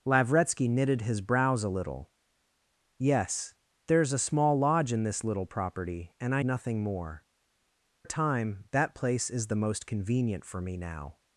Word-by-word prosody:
Lavretsky 130 Hz, +2 st, +4 dB
knitted 130 Hz, +1 st, +2 dB
his 110 Hz, -1 st, -2 dB
brows 125 Hz, +3 st, +2 dB
a 105 Hz, -, -1 dB
little. 75 Hz, -9 st, -6 dB, 0.9 s
"Yes... 135 Hz, -1 st, +1 dB, 0.3 s
there's 160 Hz, -4 st, +4 dB
a 135 Hz, -, 0 dB
small 150 Hz, +2 st, +3 dB
lodge 145 Hz, -2 st, +3 dB
in 110 Hz, -1 st, 0 dB
this 105 Hz, +1 st, -2 dB
little 100 Hz, -5 st, -3 dB
property, 90 Hz, -2 st, -6 dB
and 125 Hz, +2 st, -2 dB
I 140 Hz, -, +2 dB
nothing 120 Hz, -4 st, -2 dB
more 85 Hz, -6 st, -6 dB, 0.8 s
a -, -, -22 dB
time. 115 Hz, -10 st, -1 dB
That 140 Hz, +2 st, +2 dB
place 125 Hz, -2 st, -1 dB
is 120 Hz, -2 st, -3 dB
the 110 Hz, -, -2 dB
most 105 Hz, 0 st, -2 dB
convenient 110 Hz, -1 st, -1 dB
for 95 Hz, -, -8 dB
me 90 Hz, 0 st, -7 dB
now." 80 Hz, -5 st, -10 dB
115 Hz, 160 wpm, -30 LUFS, 95-135 Hz, 0.9 s, Lavretsky